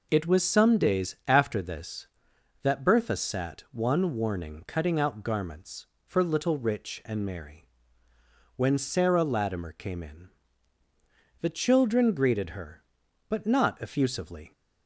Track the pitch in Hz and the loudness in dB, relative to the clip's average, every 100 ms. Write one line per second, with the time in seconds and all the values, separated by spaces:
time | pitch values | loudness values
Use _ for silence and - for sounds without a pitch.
0 | _ 151 165 185 - 214 226 220 123 95 | _ 0 4 0 4 4 6 6 4 2
1 | 92 - - 135 135 104 87 78 - - | -2 -8 4 4 4 -4 -6 -8 -10 -16
2 | - _ _ _ _ _ 139 139 139 233 | -18 _ _ _ _ _ -2 0 4 4
3 | 220 98 - 98 85 - - 117 117 151 | 2 -4 -4 -6 -6 -10 -14 -4 0 0
4 | 185 117 110 98 78 76 - 160 170 160 | 0 -2 -2 -2 -6 -10 -6 -2 0 0
5 | 147 104 107 107 90 78 - - - _ | -2 -2 -4 -4 -4 -10 -16 -18 -18 _
6 | _ 185 180 156 175 151 113 107 - - | _ 0 2 0 0 0 -2 -4 -8 -14
7 | - 107 101 90 73 78 _ _ _ _ | -6 -4 -4 -8 -12 -20 _ _ _ _
8 | _ _ _ _ _ - 131 139 - 180 | _ _ _ _ _ -2 0 0 0 2
9 | 180 175 160 113 101 90 82 - 104 87 | 4 4 2 0 0 -2 -8 -10 -8 -8
10 | 78 78 87 _ _ _ _ _ _ _ | -10 -16 -20 _ _ _ _ _ _ _
11 | _ _ _ _ 170 - - 254 247 240 | _ _ _ _ -6 -2 4 4 4 4
12 | 240 160 131 104 87 95 78 - _ _ | 2 2 2 2 -2 -8 -12 -16 _ _
13 | _ _ _ 214 214 269 139 - 113 - | _ _ _ -4 0 2 2 -2 -8 -2
14 | 127 - 85 80 78 _ _ _ | 0 -2 -10 -14 -18 _ _ _